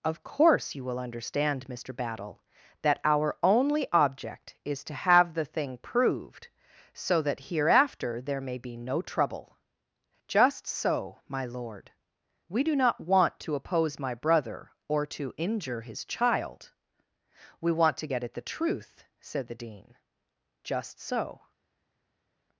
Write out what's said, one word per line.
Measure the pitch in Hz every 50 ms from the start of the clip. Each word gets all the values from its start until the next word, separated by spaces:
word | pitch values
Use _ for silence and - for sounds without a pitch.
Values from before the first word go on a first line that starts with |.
| -
"Of | 160 160 - _
course | - - - 311 339 233 139 - - -
you | 143 127
will | 127 123
understand, | 127 127 123 117 117 117 - - 143 147 151 143 131 - -
Mister | 127 120 - - 120
Battle, | - 123 117 113 113 104 104 - _ _ _ _ _ - - _ _
that | - 147 143 - -
our | 151 151 147 151 151 - _ -
only | 185 208 240 269 285 294 302 302 -
object | - 170 151 135 135 - - 113 - - _ - - _ _
is | 147 143 135 -
to | - 147
have | 131 - 180 180 175 175 170 156
the | 165 151
thing | - _ 160 147 131 127
proved, | 123 - - - 240 254 220 147 117 78 - - - - - _ _ _ _ _ - - _
so | _ - - - 180 165
that | 143 147 127 - 139 -
hereafter | 175 156 147 156 190 247 285 277 - _ - 120 113 120
there | 131 143 139 135
may | 135 131 127
be | 123 120 123 120
no | 120 120 127 131 160 -
trouble." | - - 180 147 123 104 80 - - _ _ _ _ _ _ _ _ _ _ _ _ _ _ _
"Just | - - 196 233 285 - - _
so, | - - - - 196 156 127 98 95 98 - _
my | _ 139 135 131
Lord." | 123 120 123 123 117 107 98 - - _ _ _ _ _ _ _ _ _ _ _
"We | _ 170 233 285
do | 311 302
not | 277 262 240 - -
want | 160 165 190 190 170 143 - _
to | - - 151
oppose | 143 _ - 185 165 165 156 143 -
my | 143 131 123
brother, | 117 - 156 165 160 135 117 98 60 - - _ _ _
or | - 151 147 147
to | - - - 143 123 -
injure | - 165 196 226 214 156 131 123 113
his | 113 117 104 - -
child." | - - - 240 247 208 135 98 67 64 _ - - _ _ _ _ _ _ _ _ _ _ _ _ _ _ - - - _
"We | - 170 165
want | 160 165 156 151
to | - -
get | 139 131 123
at | 127 117 _
the | 127
truth," | - - - - 330 330 180 110 101 _ _ - - _ _ _
said | _ - - 143 123
the | - 120
Dean. | 117 120 113 107 98 - - 120 _ _ _ _ _ _ _ _ _ _ _ _ _
"Just | _ - 139 123 123 - - _
so." | - - 254 240 156 - - - _ _ _ _ _ _ _ _ _ _ _ _ _ _ _ _ _ _ _ _ _ _ _